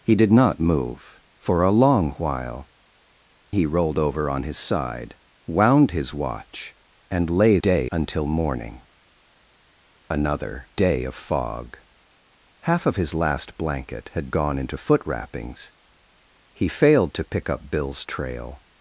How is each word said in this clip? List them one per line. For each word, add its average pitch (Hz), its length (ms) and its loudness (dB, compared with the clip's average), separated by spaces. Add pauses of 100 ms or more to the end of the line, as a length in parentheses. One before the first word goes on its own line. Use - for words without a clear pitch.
He 110 120 4
did 101 160 4
not 110 280 6
move 71 600 -2 (180)
for 87 240 2
a 95 80 4
long 110 400 4
while; 65 560 -6 (840)
he 95 160 0
rolled 78 320 0
over 76 320 0
on 69 140 -4
his 73 140 -6
side, 60 580 -6 (300)
wound 117 460 6
his 73 220 -4
watch, 65 600 -8 (360)
and 87 200 0
lay 98 320 6
day 82 300 2
until 78 340 -2
morning. 73 560 -4 (1300)
Another 73 680 -2
day 82 280 2
of 64 100 -6
fog. 60 640 -6 (840)
Half 170 240 -2
of 147 100 2
his 85 180 -2
last 78 440 -2
blanket 67 560 -6
had 69 160 -6
gone 73 280 0
into 67 180 -6
foot 147 300 0
wrappings. 62 680 -10 (800)
He 95 140 -2
failed 127 460 4
to - 100 -6
pick - 260 -4
up 67 200 -6
Bill's 69 360 -4
trail. 62 560 -8 (200)